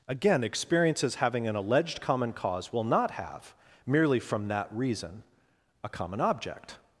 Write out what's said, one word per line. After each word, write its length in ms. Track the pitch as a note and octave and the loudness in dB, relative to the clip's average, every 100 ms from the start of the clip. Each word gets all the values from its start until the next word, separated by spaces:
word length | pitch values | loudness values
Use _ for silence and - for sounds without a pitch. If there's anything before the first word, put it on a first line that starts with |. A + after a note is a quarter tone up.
| - | -8
Again, 360 | C3 G3+ D#3+ | 0 4 4
experiences 720 | A2 - - E3+ E3 D3+ C3 | 2 -4 2 4 4 2 -2
having 320 | - B2+ A#2+ A2+ | 2 0 2 0
an 80 | |
alleged 460 | G#2 G2 C3 E3 - | -2 4 4 2 -6
common 320 | - B2+ A#2+ | -2 0 0
cause 400 | A2 G#2 F2+ - | -2 -4 -4 -4
will 100 | A#2 | -2
not 280 | A2+ F3+ A#3+ | 2 2 0
have, 420 | - F2+ C#2 - _ _ - | -6 -10 -12 -18 _ _ -14
merely 340 | - D3 D#3+ B2 | 0 4 4 2
from 280 | - A2 G#2 | 0 -4 0
that 180 | G#2 - | -2 -2
reason, 520 | G#2+ C3 G#2+ E2 A2 - _ _ _ _ _ | -4 -2 -2 -6 -14 -20 _ _ _ _ _
a 60 | G#2+ | -12
common 300 | - F2 G2+ | -6 -6 0
object. 580 | G3 C3 F2+ - - - _ _ | 0 0 -6 -12 -16 -20 _ _